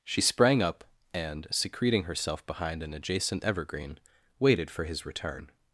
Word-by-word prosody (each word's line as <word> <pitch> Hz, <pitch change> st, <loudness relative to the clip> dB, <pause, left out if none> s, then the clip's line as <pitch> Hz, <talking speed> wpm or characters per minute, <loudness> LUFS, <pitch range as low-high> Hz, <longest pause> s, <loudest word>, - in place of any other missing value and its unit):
She -, -, -1 dB
sprang 125 Hz, +1 st, +7 dB
up, 85 Hz, -, -1 dB, 0.3 s
and, 80 Hz, -3 st, -6 dB
secreting 115 Hz, -5 st, +2 dB
herself 85 Hz, -2 st, -4 dB
behind 80 Hz, -2 st, -5 dB
an 75 Hz, -1 st, -9 dB
adjacent 90 Hz, +4 st, -2 dB
evergreen, 95 Hz, -8 st, -4 dB, 0.4 s
waited 135 Hz, -3 st, +5 dB
for 80 Hz, -, -5 dB
his 80 Hz, -2 st, -6 dB
return. -, -, -8 dB
85 Hz, 145 wpm, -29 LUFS, 80-110 Hz, 0.4 s, sprang